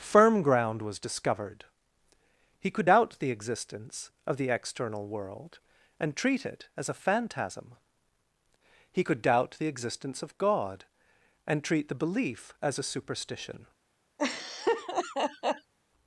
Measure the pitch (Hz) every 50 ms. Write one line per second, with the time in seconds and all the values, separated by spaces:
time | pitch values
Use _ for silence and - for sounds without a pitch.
0 | - - - 208 214 226 226 208 165 143 131 120 117 113 110 110 107 107 98 -
1 | - - - - - 143 110 - 104 98 - - - _ _ _ _ _ _ _
2 | _ _ _ _ _ _ _ _ _ _ _ _ - 190 - - 180 175 185 233
3 | 240 - - - 156 135 120 104 104 117 117 - - - - 104 110 139 - -
4 | - - _ _ _ - 143 131 135 127 120 107 - - - - 127 113 107 104
5 | 101 104 107 104 98 95 101 110 143 170 - - _ _ _ _ _ _ _ _
6 | 165 156 147 - - 262 277 - - - - _ - - _ - 147 - - -
7 | - 190 196 233 240 214 - 139 110 92 - 113 110 113 120 _ _ _ _ _
8 | _ _ _ _ _ _ _ _ _ _ _ _ _ _ _ _ _ _ _ 185
9 | 175 - 160 117 104 139 120 120 127 - - - 156 156 143 120 117 117 - -
10 | - 135 127 - - 151 - _ 190 202 208 170 107 95 95 95 - _ _ _
11 | _ _ _ _ _ _ _ _ _ - 151 151 147 - 175 156 147 - 147 120
12 | 160 165 185 254 247 147 113 - - - - _ - 143 135 - 131 - - 135
13 | - - 135 - - - 123 - - - - - 104 _ _ _ _ _ _ _
14 | _ _ _ - 294 - - - - - - - - 466 453 453 - - 359 381
15 | - - - 269 - 285 294 - - - 269 - _ _ _ _ _ _ _ _
16 | _